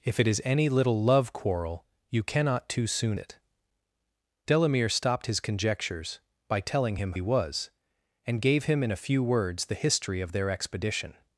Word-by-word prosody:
If 120 -1 -3
it 120 - +5
is 105 -2 +2
any 145 +4 +3
little 125 -5 +3
love 130 0 +5
quarrel 85 -4 -4 0.2
you 115 -2 0
cannot 140 +2 0
too 120 -2 -1
soon 105 -2 0
it.' - - -13 1.1
Delamere 145 -7 +3
stopped 125 +4 +1
his 110 -5 0
conjectures, 100 -6 -3 0.3
by 105 - 0
telling 115 -2 -1
him 95 -2 -4
he 95 - -5
was; 105 - -1 0.6
and 120 -1 -2
gave 135 +2 +4
him 150 -3 +2
in 115 - -1
a 100 - -2
few 135 +6 0
words 110 -8 0
the - - -5
history 100 -11 +1
of 90 -2 -6
their 95 0 -1
expedition. 105 +2 -4
115 Hz, 175 wpm, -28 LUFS, 95-130 Hz, 1.1 s, it